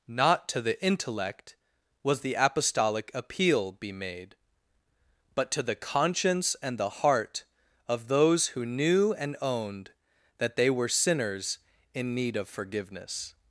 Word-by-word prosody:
Not 135 +9 +4
to 125 - -1
the 115 +9 -2
intellect 170 - -2 0.5
was 140 0 +1
the 130 -1 -3
apostolic 110 -6 +2
appeal 130 - +1
be 100 +2 -10
made, 95 -1 -10 1.0
but - - -1
to - - 0
the - - -2
conscience 180 +4 +1
and 130 -3 -5
the 100 - -1
heart - - +1 0.4
of 120 -1 -3
those 155 +5 +5
who 125 -2 -6
knew 170 - +3
and 145 -5 -6
owned 105 -7 -4 0.5
that 120 0 -2
they 125 - +5
were 125 -2 0
sinners 105 - +1 0.3
in 125 -1 -4
need 125 -1 -2
of 100 -3 -4
forgiveness. 100 -2 -7
125 Hz, 140 wpm, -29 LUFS, 105-145 Hz, 1.0 s, those